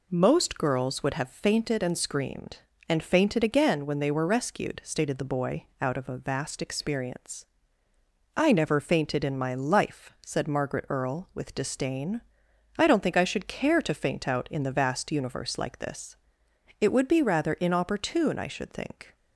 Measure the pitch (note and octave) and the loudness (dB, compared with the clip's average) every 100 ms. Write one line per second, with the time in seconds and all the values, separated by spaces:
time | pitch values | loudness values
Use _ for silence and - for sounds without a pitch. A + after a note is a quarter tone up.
0 | _ F3 F#3+ E4 - - D3+ B2+ C3 - | _ 4 6 6 2 0 0 2 0 -2
1 | C#3+ C#3+ B2+ - G#3 A3 A3 A3 F3+ E3+ | -2 -2 -6 0 2 2 2 0 0 -2
2 | - C#3+ C3+ - - - _ _ - D#3+ | -2 -2 -4 -8 -14 -18 _ _ -2 -2
3 | - F3+ G3+ A3 A3 C4+ D4+ D3+ C#3+ C#3+ | 4 4 4 2 2 4 4 2 -2 0
4 | D3 D3 D#3+ A#3 - - - - - - | 0 2 2 0 -2 -6 -8 -8 -6 -2
5 | D3+ C3+ C3+ C3 B2+ D3 - _ C3+ B2+ | -2 -2 -2 -2 -2 -6 -10 _ -2 -2
6 | B2+ B2+ C3+ C3+ D3+ - E3+ - - C#3 | -6 -8 -4 -4 -4 -8 -8 -6 -4 -4
7 | B2 - - - - _ _ _ _ _ | -4 -10 -14 -16 -16 _ _ _ _ _
8 | _ _ _ - D#4 F#3+ D3+ D3 - E3 | _ _ _ 0 4 4 4 0 2 0
9 | D3+ D3+ C#3+ C3+ B2+ B2+ C3+ G3+ - - | 2 -2 -2 -2 -4 -4 2 2 2 -6
10 | - _ - E3+ D3+ C#3+ C#3+ B2+ - C#3 | -20 _ -6 -4 0 0 0 -4 -2 -2
11 | B2+ D3+ F#3 - C3 - C3+ - C3+ C3 | -2 -6 -8 -10 -8 -6 -8 -4 -4 -4
12 | E3+ A3+ - _ _ _ _ - D#4+ A3+ | -6 -6 -10 _ _ _ _ 2 4 4
13 | F3+ F3+ F3+ G#3+ - - C#4 E4 - D#3 | 4 2 2 -2 -6 -2 2 2 0 -2
14 | D3 C3+ - B2+ - D#3 C3+ B2+ C3 C3 | -2 -4 -2 -2 -2 -4 -2 2 0 0
15 | - D3+ B2+ - - - - - - - | -4 -4 -4 -6 -8 -6 -6 -6 -10 -10
16 | - - _ _ _ _ _ _ G#3 A#3+ | -16 -20 _ _ _ _ _ _ 2 4
17 | C4 E4 B3 E3 D#3 - F3+ F3+ F3 G3+ | 4 2 4 2 0 0 2 0 0 -4
18 | - E4+ C#4+ A#2 F2+ - - - - - | -2 0 0 0 -6 -8 -10 -8 -10 -12
19 | - _ _ | -20 _ _